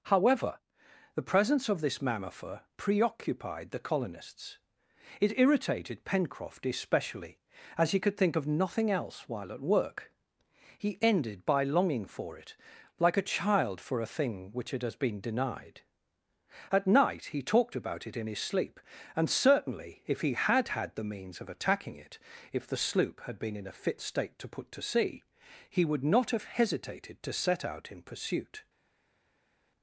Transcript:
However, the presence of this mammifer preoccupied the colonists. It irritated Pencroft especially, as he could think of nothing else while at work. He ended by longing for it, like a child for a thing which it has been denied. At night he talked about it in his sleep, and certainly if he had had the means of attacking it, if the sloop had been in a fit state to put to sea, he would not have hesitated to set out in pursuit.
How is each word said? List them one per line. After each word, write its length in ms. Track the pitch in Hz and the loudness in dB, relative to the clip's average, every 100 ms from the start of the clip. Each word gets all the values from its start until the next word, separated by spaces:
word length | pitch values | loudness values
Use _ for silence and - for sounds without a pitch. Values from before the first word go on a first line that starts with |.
However, 560 | - 196 208 262 107 - _ _ - - - | 4 4 6 4 0 -6 _ _ -20 -20 -8
the 60 | - | -6
presence 480 | 127 190 208 285 - | 2 4 4 2 2
of 120 | 180 | 0
this 200 | 151 - | 0 0
mammifer 600 | 135 110 95 - 87 98 _ - | -2 -2 -6 -8 -10 -10 _ -4
preoccupied 920 | - 202 226 - - 127 98 80 85 | 0 2 2 0 -4 -4 -4 -6 -6
the 80 | 127 | -8
colonists. 800 | - 151 110 82 - - - - _ _ _ _ - - | -2 -2 -2 -8 -16 -16 -16 -16 _ _ _ _ -20 0
It 180 | 202 233 | 2 6
irritated 680 | 262 294 - 110 - 120 | 6 6 2 -2 -4 -10
Pencroft 600 | - 190 175 - 85 - | -2 0 0 -4 -10 -4
especially, 760 | 131 123 - 143 - 104 85 - _ - - - | -4 -4 0 0 0 -10 -12 -16 _ -20 -12 0
as 140 | 165 | 2
he 80 | 196 | 2
could 180 | 208 202 | 0 2
think 200 | 180 | 2
of 120 | 156 143 | 2 0
nothing 440 | 151 185 - 220 | 0 0 0 0
else 360 | 190 110 - - | 0 -2 -10 -8
while 240 | 110 95 | -8 -6
at 100 | 117 | -6
work. 520 | 143 196 82 - - _ _ _ _ _ - - | 2 2 2 -8 -16 _ _ _ _ _ -20 -4
He 220 | 104 - | -4 2
ended 440 | 226 202 113 98 | 4 4 2 -2
by 180 | - 139 | 2 2
longing 420 | 139 156 190 127 | 4 4 4 0
for 320 | 95 - 90 78 | -4 -8 -8 -10
it, 180 | - - - - - _ | -16 -20 -20 -20 -20 _
like 180 | 170 196 | 2 2
a 60 | |
child 580 | 196 - 190 202 117 95 | -2 -2 2 2 2 -2
for 200 | - 123 | -4 -2
a 60 | 113 | -2
thing 440 | - 135 98 95 | -2 -2 -2 -6
which 220 | 120 - | -6 -4
it 80 | 127 | -4
has 140 | 120 | -4
been 240 | - 127 104 | -2 -2 -2
denied. 600 | 113 110 131 90 - - _ _ _ _ _ _ _ - - | -4 -2 -2 -4 -12 -20 _ _ _ _ _ _ _ -20 0
At 160 | 196 185 | 2 6
night 380 | 240 185 87 | 6 6 0
he 160 | - 147 | -6 -6
talked 340 | - 226 - | 4 4 4
about 320 | 127 101 87 113 | -2 -4 -6 -6
it 100 | 117 | -4
in 100 | 110 | -4
his 120 | 107 | -4
sleep, 400 | - 196 - - - - - | -2 0 -2 -8 -20 -20 -6
and 140 | - 160 | 0 2
certainly 720 | - 262 277 143 92 85 - - | 4 4 4 2 -8 -10 -12 -4
if 140 | 139 | 0
he 120 | 151 | 0
had 360 | 120 - 247 247 | 0 2 2 0
had 260 | - 95 | -4 -4
the 80 | - | -6
means 380 | 104 101 95 90 | -6 -8 -10 -10
of 80 | 95 | -12
attacking 460 | 90 - 202 - | -4 0 0 -2
it, 220 | 73 - - - - - | -14 -18 -20 -20 -20 -6
if 140 | - - | -6 -4
the 100 | - | -4
sloop 440 | - 196 123 - | 0 2 0 -2
had 180 | - 104 | -12 -6
been 160 | 110 | -6
in 120 | 104 95 | -6 -10
a 40 | |
fit 300 | - - - | -4 -4 -4
state 380 | - - 104 _ | -4 -4 -4 _
to 100 | - | -12
put 240 | - - | -12 -12
to 100 | - | -12
sea, 420 | - 233 190 - _ _ - - - | -2 0 -2 -6 _ _ -20 -20 -4
he 160 | - | 0
would 200 | 160 147 | 2 2
not 260 | 139 214 - | 4 4 4
have 140 | 220 | -4
hesitated 800 | - - 233 139 - - - 95 | -2 0 0 0 -6 -12 -12 -12
to 100 | - | -8
set 320 | - - 180 | -2 0 0
out 260 | 98 78 - | -2 -8 -12
in 120 | 92 | -16
pursuit. 640 | - - - 165 - - - _ _ _ _ _ _ _ _ _ _ _ | -14 -10 -4 -4 -4 -18 -20 _ _ _ _ _ _ _ _ _ _ _